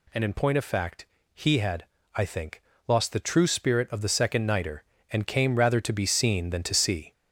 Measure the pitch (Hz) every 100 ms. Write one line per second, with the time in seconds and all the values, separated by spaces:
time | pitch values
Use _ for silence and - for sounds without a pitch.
0 | _ 113 110 - 143 143 - 101 87 -
1 | - _ _ - 151 143 101 85 - _
2 | _ - 101 - 78 - _ _ - 117
3 | - 107 - 165 175 - 135 120 123 107
4 | 104 - 117 120 107 104 80 73 _ _
5 | _ 110 107 135 131 120 120 117 - 104
6 | 98 - 120 95 87 87 87 98 - 85
7 | 78 _ _